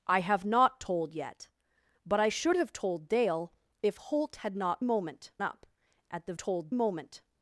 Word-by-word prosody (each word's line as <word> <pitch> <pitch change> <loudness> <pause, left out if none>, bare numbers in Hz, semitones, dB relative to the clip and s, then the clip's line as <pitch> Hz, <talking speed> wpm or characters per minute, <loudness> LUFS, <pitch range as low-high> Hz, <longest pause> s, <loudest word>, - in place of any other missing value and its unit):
I 185 +1 +6
have 195 +1 +2
not 255 +5 +5
told 165 -4 -2
yet: 150 -3 -9 0.6
but 205 +1 +2
I 215 0 +5
should 335 +10 +2
have 340 - 0
told 175 -6 -4
Dale 170 -7 +1 0.3
if 205 -1 +1
Holt 300 0 -2
had 210 -3 -6
not 190 +5 -1
moment 215 - -2
up - - -4 0.4
at 170 -1 -9
the 185 - -6
told 175 -4 -4
moment. 205 - -2
195 Hz, 170 wpm, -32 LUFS, 170-230 Hz, 0.6 s, I